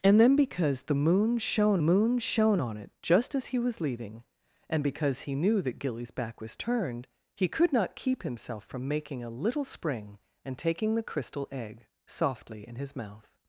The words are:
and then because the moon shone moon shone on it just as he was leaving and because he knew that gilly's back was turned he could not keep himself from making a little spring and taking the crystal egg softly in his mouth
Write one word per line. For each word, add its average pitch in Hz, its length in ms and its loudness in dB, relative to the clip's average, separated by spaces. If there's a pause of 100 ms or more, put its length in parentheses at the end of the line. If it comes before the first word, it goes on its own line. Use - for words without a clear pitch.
and 202 160 8
then 254 160 8
because 170 480 0
the 143 120 0
moon 190 420 2
shone 208 440 2
moon 202 400 4
shone 214 420 2
on 113 180 -2
it - 140 -12 (100)
just 220 340 2
as 262 120 -2
he 247 120 -2
was 233 220 -2
leaving 117 420 -4 (460)
and 156 120 0
because 139 400 0
he 139 140 -4
knew 190 260 2
that 135 180 -4
gilly's 120 320 -4
back 113 280 -6
was 110 160 -10
turned 147 520 -4 (280)
he 180 120 0
could - 240 2
not 226 240 2
keep - 260 -2
himself 117 420 -6
from 131 240 -6
making 147 360 -4
a 120 60 -6
little 202 340 -2
spring 107 560 -6 (240)
and 131 140 -6
taking 214 380 -2
the 226 80 -2
crystal - 480 -6
egg 113 360 -10 (180)
softly 117 600 -6
in 120 80 -12
his 135 200 -8
mouth 107 340 -10 (180)